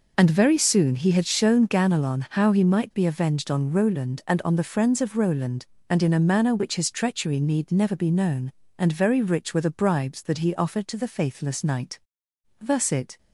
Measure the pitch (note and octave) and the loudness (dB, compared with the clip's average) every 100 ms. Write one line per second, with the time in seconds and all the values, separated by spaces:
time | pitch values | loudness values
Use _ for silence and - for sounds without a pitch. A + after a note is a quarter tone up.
0 | _ - F3 D#3+ B3+ D#4+ - G#3+ C#3 B2+ | _ 2 4 6 4 4 2 2 2 2
1 | F3+ F3+ F3 - A3 A#3 A3+ F#3+ F#3+ E3+ | 0 0 0 0 2 4 2 2 2 2
2 | C#3 C3 C3 G3 G#3 G3+ F3+ F#3+ - - | 0 -4 -4 0 2 4 4 2 -2 -2
3 | F3 D#3 E3 D3+ - C#3+ C#3 F3 G#3+ E3+ | -2 0 -2 -2 -2 -2 0 0 0 -2
4 | B2+ C3 - F3 E3+ E3+ E3 - A#3 B3 | -4 -8 -2 -2 0 -2 -2 0 0 0
5 | A#3+ G#3+ G3+ C#3+ B2+ B2 - - _ F3 | -2 -2 -2 -2 -4 -6 -10 -20 _ 0
6 | E3+ E3 E3 G3 A#3 A3+ G3+ - E3+ - | 2 4 4 2 2 0 -2 -4 -6 -4
7 | A#3 - E3 C#3 D3 D#3 D3 F3+ G#3 F3+ | -4 -4 -4 -2 0 -2 0 0 0 0
8 | E3+ F3 F#3+ C3 C3 _ - - F3 D#3 | 0 0 0 -2 -6 _ -20 -2 -2 2
9 | F#3+ C4 G3+ E3 - E3 D#3+ - G3+ D#3 | 2 2 0 -2 -2 -2 -2 0 0 0
10 | C3+ - - D#3 E3+ E3+ E3+ G#3+ G3+ A3 | -2 -8 -6 -2 -2 -2 -4 -4 -6 -8
11 | B3 - C#3+ - C#3+ C3+ D3+ B2+ - - | -6 -4 -4 -4 -6 -4 -4 -4 -8 -16
12 | _ _ _ _ _ _ A3+ C#4 - C#3 | _ _ _ _ _ _ -4 -2 0 -4
13 | B2 - _ | -6 -16 _